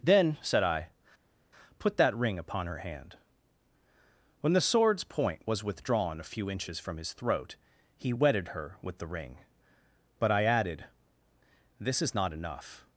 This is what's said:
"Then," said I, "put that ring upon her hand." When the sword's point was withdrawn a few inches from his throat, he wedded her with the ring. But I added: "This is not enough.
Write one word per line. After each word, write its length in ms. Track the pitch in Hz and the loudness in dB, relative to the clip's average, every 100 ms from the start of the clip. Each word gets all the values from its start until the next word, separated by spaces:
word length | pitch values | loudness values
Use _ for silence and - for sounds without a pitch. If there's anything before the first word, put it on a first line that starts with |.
"Then," 340 | 135 196 165 151 | 6 6 6 0
said 220 | - 113 | 0 2
I, 260 | 92 80 80 _ _ _ _ _ _ - - _ | 2 0 -6 _ _ _ _ _ _ -20 -20 _
"put 180 | 208 - | -4 4
that 180 | 139 113 | 2 4
ring 220 | 120 92 | -2 -2
upon 300 | - 98 87 | -4 -6 -4
her 100 | 80 | -6
hand." 400 | 92 73 76 - _ _ _ _ _ _ _ _ _ _ _ _ | -8 -10 -14 -20 _ _ _ _ _ _ _ _ _ _ _ _
When 140 | 151 | 2
the 80 | 180 | 2
sword's 420 | - 233 220 196 | 4 4 4 2
point 400 | - - 113 80 | -4 0 0 0
was 180 | - 107 | -2 -2
withdrawn 560 | 104 95 - 113 90 80 | -2 -6 0 0 0 -4
a 120 | 80 | -8
few 200 | - 101 | -6 -4
inches 260 | 95 - 82 | -4 -8 -8
from 200 | - 82 | -8 -8
his 160 | 80 | -10
throat, 420 | - 120 85 64 - _ _ _ | -6 0 0 -2 -18 _ _ _
he 180 | _ 131 | _ -4
wedded 380 | 120 143 110 87 | 2 4 4 -2
her 280 | 90 73 - | -8 -10 -10
with 160 | 92 90 | -12 -8
the 100 | 82 | -8
ring. 320 | 85 67 64 - _ _ _ _ _ _ _ | -8 -10 -16 -20 _ _ _ _ _ _ _
But 120 | 110 | 2
I 120 | 104 | 4
added: 420 | 107 120 98 78 - _ _ _ _ _ _ _ _ _ | 4 2 0 -4 -12 _ _ _ _ _ _ _ _ _
"This 220 | 110 131 | -4 -2
is 140 | 165 | 0
not 180 | 104 92 | 0 0
enough. 520 | 78 82 71 - - _ | -2 -8 -8 -14 -20 _